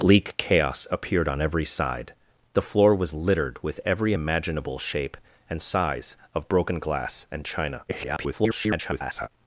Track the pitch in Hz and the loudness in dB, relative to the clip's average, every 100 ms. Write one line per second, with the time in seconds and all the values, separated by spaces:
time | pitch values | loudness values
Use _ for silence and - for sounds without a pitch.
0 | 92 101 - - - 87 71 - - 87 | 8 6 6 -6 4 4 4 0 -2 -2
1 | - 90 73 69 76 82 76 - 69 62 | 0 0 2 0 0 0 -2 -2 -2 -4
2 | - - _ _ _ 98 - 104 104 98 | -10 -18 _ _ _ -2 0 6 6 6
3 | 87 78 87 87 67 62 78 - - 95 | 0 0 2 2 0 -4 -6 -4 -2 0
4 | 110 95 76 82 82 78 71 65 - 76 | 0 0 0 0 -2 -4 -4 -6 -4 -4
5 | 69 - _ _ _ 82 - 98 82 64 | -4 -8 _ _ _ -6 -2 0 0 -2
6 | - - - 82 - 90 85 82 78 71 | -8 -16 -6 -6 2 2 2 -2 -2 -2
7 | 64 - - 76 73 - 76 67 - - | -4 -8 -8 -8 -6 -4 -4 -6 -8 -8
8 | - 71 - - 110 - 107 90 - - | -6 -4 -6 0 0 0 -2 -2 -2 -4
9 | 67 - - _ | -4 -6 -10 _